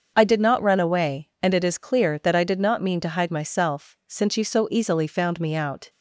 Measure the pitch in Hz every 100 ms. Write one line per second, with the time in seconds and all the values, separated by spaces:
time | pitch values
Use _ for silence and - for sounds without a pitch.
0 | _ - 214 220 214 247 208 190 170 175
1 | 156 139 - _ 185 180 175 - - 254
2 | 180 151 175 175 180 190 196 - 185 175
3 | 170 165 175 160 151 - 170 143 - _
4 | _ - 208 220 214 226 220 226 220 165
5 | 156 - 175 165 160 156 147 135 - _